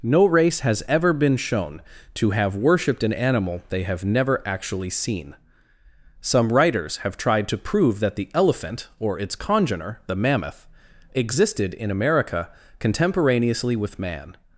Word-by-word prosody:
No 155 +12 +6
race 170 -3 +4
has 110 -5 0
ever 165 +6 +3
been 145 -3 +3
shown - - -4 0.3
to 110 - +1
have 100 -1 0
worshipped 145 - +2
an 110 -1 +1
animal 110 -7 -1
they 95 0 -3
have 90 0 -5
never 130 +6 +1
actually 95 -1 -5
seen. 90 - -4 0.8
Some 115 -3 +2
writers 160 +7 +3
have - - -6
tried 105 -1 +1
to - - -1
prove 125 - +1
that 105 -2 -1
the 100 -2 -6
elephant - - 0
or 100 -4 -3
its 100 -2 -5
congener, 115 - -1
the 95 - -4
mammoth, 105 - -1 0.5
existed 125 - 0
in 110 -3 -6
America 100 - 0 0.3
contemporaneously 125 - +1
with 105 -2 -5
man. 90 -3 -8
115 Hz, 150 wpm, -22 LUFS, 100-140 Hz, 0.8 s, No